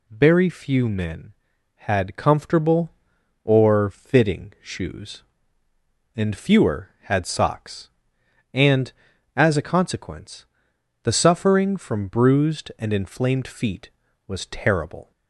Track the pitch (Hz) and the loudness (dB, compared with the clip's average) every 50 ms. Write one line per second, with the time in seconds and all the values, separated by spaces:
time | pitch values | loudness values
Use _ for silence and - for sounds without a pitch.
0 | _ _ 110 107 143 156 170 180 185 180 - - - - 135 131 123 113 101 92 | _ _ -2 2 4 4 4 4 2 0 -4 -8 -6 -2 0 0 0 0 -2 -4
1 | 87 82 80 - - - _ _ _ _ _ _ _ _ _ _ - - 104 98 | -4 -6 -8 -10 -16 -20 _ _ _ _ _ _ _ _ _ _ -4 -2 -2 -2
2 | 95 95 - - - 147 151 151 - - - 165 151 160 165 165 170 160 _ _ | -2 -4 -10 -2 2 2 2 2 0 -2 -2 0 2 2 0 0 -2 -6 _ _
3 | _ _ _ _ _ _ _ _ _ - 110 110 110 107 107 104 104 101 - _ | _ _ _ _ _ _ _ _ _ 2 4 6 6 4 4 2 0 -2 -6 _
4 | _ _ - 127 113 101 87 - 101 104 _ _ _ - - - 95 82 - - | _ _ 2 2 2 2 -2 -6 -10 -18 _ _ _ -16 -10 -8 -8 -8 -8 -14
5 | 101 - - - _ _ _ _ _ _ _ _ _ _ _ _ _ _ _ _ | -16 -16 -18 -20 _ _ _ _ _ _ _ _ _ _ _ _ _ _ _ _
6 | _ _ _ 113 107 107 101 - - - 202 220 151 90 71 - 98 _ _ _ | _ _ _ -4 -4 -4 -4 -6 0 2 4 4 4 2 0 -4 -10 _ _ _
7 | _ - 101 95 85 - - - 101 78 - - _ - - - - _ _ _ | _ -4 -4 -2 -2 -4 -2 -2 -2 -2 -2 -8 _ -20 -20 -20 -20 _ _ _
8 | _ _ _ _ _ _ _ _ _ _ - 127 139 143 135 131 127 - _ _ | _ _ _ _ _ _ _ _ _ _ -2 2 2 2 2 2 -2 -6 _ _
9 | _ _ _ _ _ _ _ 123 151 165 147 147 - - - 180 185 - - 101 | _ _ _ _ _ _ _ 2 2 2 2 0 -2 -2 -2 -2 -2 -2 -6 -10
10 | - - 80 80 90 - - - _ _ _ _ _ _ _ _ _ _ _ _ | -10 -16 -18 -18 -18 -20 -20 -20 _ _ _ _ _ _ _ _ _ _ _ _
11 | _ 117 113 - - 170 175 - - 196 190 190 196 196 196 185 - - 117 104 | _ -4 -2 2 2 2 2 4 0 2 2 2 0 -2 -4 -8 -6 -6 -6 -6
12 | 101 95 - 117 123 131 135 143 147 160 156 - - - - - 113 107 107 101 | -6 -4 0 4 4 4 4 4 2 0 -2 -6 -12 -16 -12 -8 -4 -4 -2 -4
13 | 95 - - - 127 127 131 131 127 - - - - 110 87 - - - _ _ | -4 -6 -6 -4 -2 -2 -2 -4 -6 -10 -8 -6 -6 -6 -6 -8 -14 -20 _ _
14 | _ _ _ _ _ - 98 90 - _ - - - 113 98 87 76 82 - - | _ _ _ _ _ -10 -10 -10 -10 _ -12 -4 -2 0 0 0 -4 -8 -14 -20
15 | - _ _ _ _ | -20 _ _ _ _